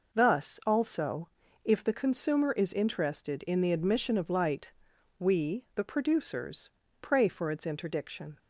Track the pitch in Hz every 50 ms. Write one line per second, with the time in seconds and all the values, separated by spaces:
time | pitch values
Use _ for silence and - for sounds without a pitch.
0 | _ _ _ 214 247 240 170 143 - - - - - 220 214 226 226 - - -
1 | 151 135 110 151 170 _ _ _ _ _ _ _ _ - 220 - - 226 214 -
2 | - 269 247 - - 302 294 285 285 285 - - 202 180 - 196 208 220 - -
3 | 160 143 156 - - - 143 - - - 180 180 180 175 175 160 165 190 214 220
4 | - - 226 202 165 - 180 185 180 156 143 - - - _ _ - _ _ _
5 | _ _ _ _ 180 190 196 170 151 147 180 254 _ _ _ - 202 - - 294
6 | 254 302 311 320 - - - 123 123 - - - - - _ _ _ _ _ _
7 | - - 277 269 233 180 - - 175 156 156 156 - 170 151 151 - 160 156 151
8 | - - - - 151 151 147 _ _